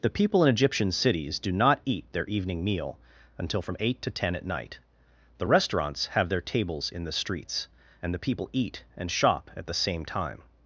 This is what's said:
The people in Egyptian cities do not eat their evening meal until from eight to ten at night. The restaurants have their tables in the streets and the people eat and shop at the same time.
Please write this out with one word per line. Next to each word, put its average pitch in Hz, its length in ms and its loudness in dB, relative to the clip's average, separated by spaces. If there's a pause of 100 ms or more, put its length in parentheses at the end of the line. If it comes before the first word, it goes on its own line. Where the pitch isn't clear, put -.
The - 80 4
people 208 340 4
in 147 60 10
Egyptian 120 420 4
cities 82 460 0
do 98 140 -4
not 117 340 6
eat 110 260 -4
their - 140 -2
evening 92 380 -2
meal 85 340 -2 (400)
until 90 240 -2
from 90 180 -6
eight 117 220 -2
to - 80 -6
ten 90 260 -2
at - 80 -8
night. 76 360 -6 (580)
The 92 80 -2
restaurants 92 640 0
have 92 220 0
their 92 100 2
tables 85 500 -2
in 87 140 -8
the 80 80 -6
streets - 560 -6 (360)
and 87 100 -2
the 90 60 -4
people 110 340 -4
eat - 320 -4 (100)
and 90 160 -6
shop - 460 2
at 82 80 -10
the 82 80 -8
same 82 320 -2
time. 85 380 -6 (240)